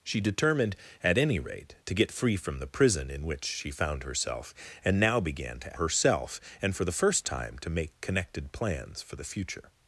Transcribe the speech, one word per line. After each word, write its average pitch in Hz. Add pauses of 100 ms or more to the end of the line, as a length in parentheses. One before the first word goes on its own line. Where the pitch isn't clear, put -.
She -
determined 110 (280)
at 90
any 135
rate 50 (100)
to -
get 104
free 120
from 73
the 65
prison 78
in 71
which 78
she -
found 73
herself, 60 (300)
and 98
now 110
began 67
to -
herself, 82 (220)
and 98
for 92
the 87
first -
time 60
to -
make 80
connected 92
plans 85
for -
the 64
future. - (140)